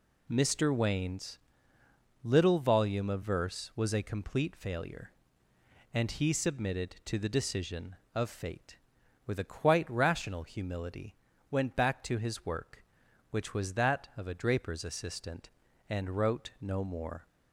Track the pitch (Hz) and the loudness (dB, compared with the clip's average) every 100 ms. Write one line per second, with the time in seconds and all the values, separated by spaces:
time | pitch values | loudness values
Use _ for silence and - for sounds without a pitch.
0 | _ _ - 117 139 - 151 127 107 95 | _ _ -2 0 2 2 2 4 2 2
1 | 92 92 - - _ _ _ _ _ _ | -2 -6 -10 -16 _ _ _ _ _ _
2 | _ _ 117 139 180 175 123 110 107 101 | _ _ 6 8 8 4 6 6 4 0
3 | 101 98 104 92 90 - - - 110 107 | 0 -2 0 0 0 -4 -10 -2 0 0
4 | - 107 - 131 160 - 101 85 - - | -2 -6 -2 -2 -2 -6 -6 -6 -8 -12
5 | - _ _ _ _ _ _ - _ 117 | -16 _ _ _ _ _ _ -20 _ -2
6 | 117 - 151 156 175 135 98 92 90 - | -2 2 0 2 -2 0 -2 0 -4 -8
7 | - 107 104 127 - 98 87 85 90 95 | -4 -2 0 0 0 -4 -4 -6 -10 -14
8 | _ 113 120 - 87 - - - _ _ | _ -4 -4 -4 -8 -8 -18 -20 _ _
9 | _ _ - 98 92 - 151 165 - 117 | _ _ -8 -6 -6 2 6 6 2 2
10 | 143 165 - 87 82 - 92 87 87 95 | 2 2 -4 -8 -8 -6 -6 -4 -6 -10
11 | 98 _ _ _ _ 135 131 - 127 131 | -14 _ _ _ _ 0 0 2 0 0
12 | - 120 117 110 - 82 - - _ _ | -4 -2 -2 -4 -4 -6 -6 -20 _ _
13 | _ _ _ 110 - 107 95 95 127 139 | _ _ _ -4 -2 -4 -2 2 2 2
14 | - - 92 90 117 127 - 82 85 - | -4 -10 -8 -2 2 2 0 -6 -6 -6
15 | 92 - - 82 - _ _ _ _ 104 | -8 -8 -10 -12 -14 _ _ _ _ -4
16 | 95 95 107 120 - _ 101 95 95 85 | -2 2 2 2 -6 _ -4 -2 -2 -4
17 | 82 82 - _ _ | -6 -8 -14 _ _